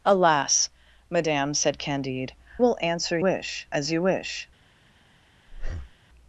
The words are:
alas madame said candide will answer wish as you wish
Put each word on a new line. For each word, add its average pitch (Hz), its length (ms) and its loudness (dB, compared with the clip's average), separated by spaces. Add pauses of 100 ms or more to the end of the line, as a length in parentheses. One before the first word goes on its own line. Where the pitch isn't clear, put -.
alas 175 600 4 (440)
madame 151 420 0
said 147 240 0
candide 135 560 -6 (240)
will 233 220 4
answer 170 420 -2
wish - 520 -2
as 147 180 -2
you 165 120 0
wish - 440 -2 (1800)